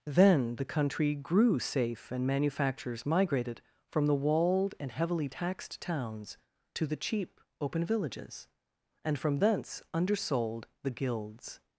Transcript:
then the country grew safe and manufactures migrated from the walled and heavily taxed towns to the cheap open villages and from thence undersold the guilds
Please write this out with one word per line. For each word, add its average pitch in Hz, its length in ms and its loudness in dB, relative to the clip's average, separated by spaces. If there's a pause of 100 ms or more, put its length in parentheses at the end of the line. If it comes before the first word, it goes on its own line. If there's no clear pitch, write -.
then 143 500 6
the 135 100 -4
country 147 480 0
grew 170 460 4
safe 120 520 -2
and 127 140 -2
manufactures 135 800 -2
migrated 147 560 0 (300)
from 147 160 2
the 147 80 4
walled 170 640 2
and 135 120 -6
heavily 160 380 -2
taxed - 560 -8
towns 113 560 -6 (380)
to 160 120 -2
the 143 100 -4
cheap - 440 -6 (200)
open 165 240 -2
villages 185 640 -4 (560)
and 151 140 0
from 143 200 0
thence 185 460 0 (100)
undersold 135 760 -2 (160)
the 139 80 -2
guilds 113 720 -6 (180)